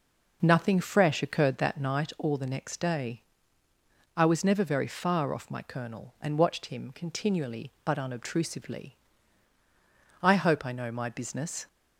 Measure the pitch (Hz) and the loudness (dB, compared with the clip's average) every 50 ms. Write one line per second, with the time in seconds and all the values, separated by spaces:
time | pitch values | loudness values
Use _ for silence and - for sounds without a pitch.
0 | _ _ _ _ _ _ _ _ - 165 170 165 - - 196 180 - - - - | _ _ _ _ _ _ _ _ 6 6 6 6 6 2 2 2 0 2 4 6
1 | 190 156 139 - - - - - 151 135 127 - 139 147 - 151 139 135 135 139 | 6 6 4 0 -4 -4 2 2 2 2 2 0 -2 -2 -2 -2 -4 -2 -2 -2
2 | 156 - - - - 156 147 127 139 127 135 135 _ - - - - 175 170 147 | -4 -4 -8 -4 -2 -2 -2 -2 -4 -6 -6 -8 _ -10 -8 -4 -2 -2 -2 -2
3 | 131 117 - - _ _ _ _ _ _ _ _ _ _ _ _ _ _ _ _ | -4 -6 -8 -10 _ _ _ _ _ _ _ _ _ _ _ _ _ _ _ _
4 | _ _ _ 170 165 165 170 160 - 196 202 196 196 147 151 135 131 123 - - | _ _ _ 4 4 4 4 4 4 2 2 2 2 0 0 0 0 -2 -6 -4
5 | - 175 175 170 143 131 - - - _ - 123 - - - 135 123 117 113 104 | -2 0 0 0 0 -2 -4 -6 -8 _ -10 -10 -10 -10 -10 -10 -10 -10 -12 -14
6 | - 123 _ _ - 147 147 147 170 - - - - - 135 120 120 123 135 - | -14 -18 _ _ -6 -2 4 4 4 4 2 -6 -12 -10 -10 -10 -10 -12 -12 -10
7 | 175 165 - - - 214 190 175 143 123 113 117 - - _ _ _ 160 147 143 | -10 -10 -8 -2 -2 0 0 0 -2 -4 -6 -10 -10 -12 _ _ _ -2 -2 -2
8 | 135 131 123 117 - - - 170 160 - - 127 - - - - - 139 _ _ | -2 -6 -8 -8 -10 -4 -2 -2 -2 -2 -6 -10 -10 -10 -10 -10 -12 -16 _ _
9 | _ _ _ _ _ _ _ _ _ _ _ _ _ _ _ _ _ _ _ _ | _ _ _ _ _ _ _ _ _ _ _ _ _ _ _ _ _ _ _ _
10 | _ _ _ _ - 185 196 190 151 180 156 - - 127 123 123 123 117 117 120 | _ _ _ _ 4 6 6 6 6 4 2 2 0 -8 -6 -6 -8 -8 -6 -6
11 | 120 120 117 - 120 - - 127 147 175 - - - _ _ _ _ _ _ | -6 -6 -6 -8 -8 -6 -6 -6 -6 -6 -8 -12 -12 _ _ _ _ _ _